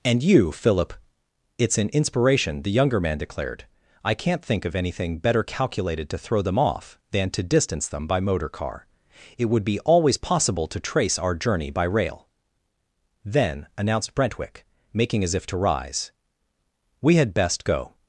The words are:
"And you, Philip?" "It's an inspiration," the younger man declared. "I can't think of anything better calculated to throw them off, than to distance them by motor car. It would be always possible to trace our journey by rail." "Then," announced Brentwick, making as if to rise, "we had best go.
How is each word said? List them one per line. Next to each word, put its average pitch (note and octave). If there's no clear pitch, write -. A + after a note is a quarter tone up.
"And A#2+
you, C#3+
Philip?" F#2
"It's -
an G#2+
inspiration," B2+
the G2
younger B2
man D#2
declared. D2
"I A2
can't F3
think G2+
of F2
anything F2
better A#2
calculated F2+
to E2
throw G#2+
them F#2
off, -
than F#2+
to G2
distance F#2
them D2+
by F#2
motor F#2
car. -
It A#2+
would A2
be G2+
always D#3
possible F#2
to -
trace -
our F2+
journey E2
by F2
rail." F2+
"Then," G2+
announced G#2+
Brentwick, -
making A2+
as F2
if F#2
to F#2+
rise, D#2
"we E3
had C3
best -
go. C#2